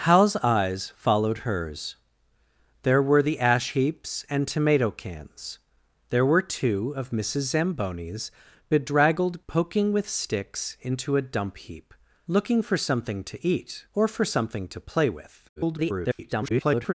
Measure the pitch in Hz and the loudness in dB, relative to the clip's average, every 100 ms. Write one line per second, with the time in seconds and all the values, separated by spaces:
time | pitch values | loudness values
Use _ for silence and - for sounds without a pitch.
0 | 165 180 208 - 120 110 95 95 - _ | 6 6 6 2 2 2 2 -2 -8 _
1 | - 107 107 113 120 95 82 73 - - | 2 2 2 -2 -4 -4 -4 -8 -12 -14
2 | _ _ _ _ _ _ _ _ 131 135 | _ _ _ _ _ _ _ _ 2 2
3 | 139 147 143 156 123 123 - 135 135 160 | 6 4 4 2 2 2 2 0 0 -2
4 | - - - 143 139 160 151 147 113 - | -12 -12 -4 -2 -2 0 4 4 2 -4
5 | - 80 73 - - - _ _ _ _ | -12 -10 -14 -16 -16 -16 _ _ _ _
6 | _ 123 131 170 185 - 127 98 117 135 | _ 2 4 4 2 -2 0 0 -2 -6
7 | 123 113 104 143 135 156 175 147 98 87 | -4 -4 -2 -4 -2 0 0 -2 -4 -4
8 | 82 107 - _ - _ _ 151 131 147 | -8 -8 -10 _ -20 _ _ 0 2 4
9 | 151 160 180 175 - 165 170 214 208 208 | 4 4 -2 -4 -2 -2 0 0 2 0
10 | 196 - - 101 98 - - - 127 131 | -2 -8 -4 -4 -4 -10 -10 -8 -4 -4
11 | - 139 131 110 98 - - 80 _ - | 0 0 0 -4 -4 -8 -16 -18 _ -20
12 | _ _ - 185 202 233 214 185 - 127 | _ _ -2 0 2 0 2 -2 0 -2
13 | 117 98 92 - 175 160 - - _ 202 | -2 -8 -8 -4 -2 -2 -4 -16 _ 0
14 | 214 - 208 131 113 107 90 - - - | 0 0 0 0 -2 -6 -8 -12 -4 0
15 | 143 78 - _ _ - 165 156 160 95 | 2 0 -14 _ _ -4 -4 -2 -2 -2
16 | 87 - 110 113 104 120 151 120 - | -2 -4 -4 -4 0 0 2 0 0